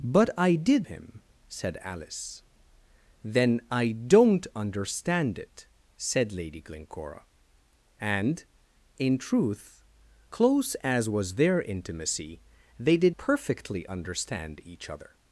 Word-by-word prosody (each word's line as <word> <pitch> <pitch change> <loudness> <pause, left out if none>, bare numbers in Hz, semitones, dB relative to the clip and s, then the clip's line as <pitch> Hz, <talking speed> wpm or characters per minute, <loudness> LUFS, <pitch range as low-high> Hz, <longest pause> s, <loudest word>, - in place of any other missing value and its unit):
"But 195 - +5
I 180 -1 +5
did 265 - +3
him," 115 -3 -17 0.3
said - - -6
Alice. - - -10 0.8
"Then 120 +1 +2
I 120 -2 +1
don't 185 - +6
understand 105 - -2
it," - - -15 0.3
said 125 -5 0
Lady 80 -4 -10
Glencora; 80 -1 -14 0.7
and, 105 - -1 0.5
in 130 0 +2
truth, 120 - -2 0.5
close 270 +3 +3
as 125 -4 0
was 100 -3 -3
their 170 - +4
intimacy, 85 - -6 0.4
they 155 +8 +4
did 180 0 +4
perfectly 275 - -3
understand 85 -4 -7
each 85 -1 -15
other. - - -14
115 Hz, 110 wpm, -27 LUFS, -, 0.8 s, don't